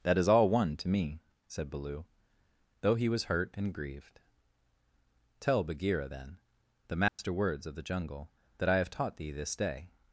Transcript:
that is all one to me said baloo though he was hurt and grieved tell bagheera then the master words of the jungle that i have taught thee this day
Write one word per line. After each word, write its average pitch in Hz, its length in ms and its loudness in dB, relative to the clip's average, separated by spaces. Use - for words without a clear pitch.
that 90 140 4
is 90 100 4
all 107 220 8
one 95 280 2
to - 100 -6
me 85 320 0
said 76 220 -8
baloo 71 360 -6
though 107 140 4
he 117 120 0
was 117 180 0
hurt 87 280 0
and 104 200 -4
grieved 71 460 -10
tell 127 240 2
bagheera 80 460 -2
then 67 320 -12
the 82 100 -4
master 98 360 0
words 87 340 -2
of 73 80 -10
the 76 80 -10
jungle 76 480 -6
that 90 100 0
i 95 80 4
have 90 140 0
taught - 260 -6
thee 76 160 -8
this 71 240 -6
day 87 340 -4